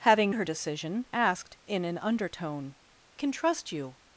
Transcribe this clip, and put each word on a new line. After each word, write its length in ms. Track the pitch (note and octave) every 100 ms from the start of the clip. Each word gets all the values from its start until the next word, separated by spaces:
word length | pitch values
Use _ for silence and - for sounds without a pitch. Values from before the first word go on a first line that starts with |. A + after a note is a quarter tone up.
Having 320 | A#3+ G#3+ G3+
her 100 | A3
decision 640 | E3 D#3 - D3+ D#3+ G#3+ B3+
asked 480 | A#3 A3 F3+ - - -
in 160 | G3+
an 140 | F3 F3
undertone: 760 | G#3 A3+ F#3 - E3 D3 C3+ - _ _ _
"can 160 | - C#4+
trust 400 | - E4 E4 -
you?" 240 | D#3 C3 - _